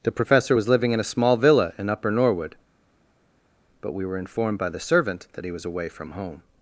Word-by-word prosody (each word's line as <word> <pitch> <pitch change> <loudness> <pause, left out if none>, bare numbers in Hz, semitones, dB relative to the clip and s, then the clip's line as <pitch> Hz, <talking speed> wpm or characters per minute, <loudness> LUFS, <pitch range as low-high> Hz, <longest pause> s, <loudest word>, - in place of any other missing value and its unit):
The 115 - 0
Professor 130 +2 +3
was 115 0 0
living 125 -1 +3
in 110 - 0
a 105 - -4
small 125 0 +3
villa 145 +6 +5
in 100 0 -6
Upper 105 +1 -2
Norwood, 115 -4 0 1.3
but - - -7
we 95 0 -6
were 95 0 -5
informed 105 +3 -4
by 90 -1 -3
the - - -10
servant - - 0
that - - -12
he 90 - -7
was 85 -2 -10
away 85 -1 -6
from 80 -1 -14
home. 90 -4 -11
105 Hz, 220 wpm, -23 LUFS, 90-120 Hz, 1.3 s, villa